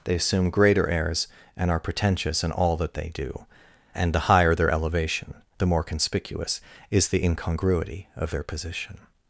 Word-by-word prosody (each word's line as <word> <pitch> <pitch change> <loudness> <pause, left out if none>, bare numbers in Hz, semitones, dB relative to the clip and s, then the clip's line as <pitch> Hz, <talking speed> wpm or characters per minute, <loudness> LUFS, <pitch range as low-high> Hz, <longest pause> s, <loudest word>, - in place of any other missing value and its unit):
They 90 - 0
assume 90 +1 +2
greater 100 +1 +5
airs, 80 -1 0 0.3
and 90 -1 -1
are 85 -1 +1
pretentious 85 -6 0
in 85 - -1
all 85 -1 +1
that 80 -2 -4
they 75 +1 -7
do; - - -8 0.5
and 85 -2 -1
the 85 - +2
higher 85 -3 +6
their 80 -1 +2
elevation, 80 0 -1 0.2
the - - 0
more 85 -2 +2
conspicuous 80 -3 -2 0.3
is - - +4
the - - 0
incongruity 85 +2 -1
of - - -4
their - - -4
position. 85 +2 -8
85 Hz, 170 wpm, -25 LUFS, 80-90 Hz, 0.5 s, higher